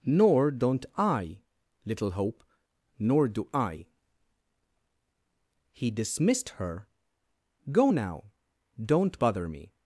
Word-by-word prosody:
"Nor 150 -2 +5
don't 125 0 0
I, 100 - 0 0.4
little 105 -2 -3
Hope. 100 +3 -4 0.5
Nor 135 +7 +3
do 105 - -6
I." 90 - -3 1.9
He 120 - -3
dismissed 155 - 0
her. 90 +3 -8 0.8
"Go 260 - +6
now. 100 - -1 0.6
Don't 170 - +2
bother 95 -8 +1
me." 75 -3 -14
115 Hz, 95 wpm, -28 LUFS, 100-150 Hz, 1.9 s, Go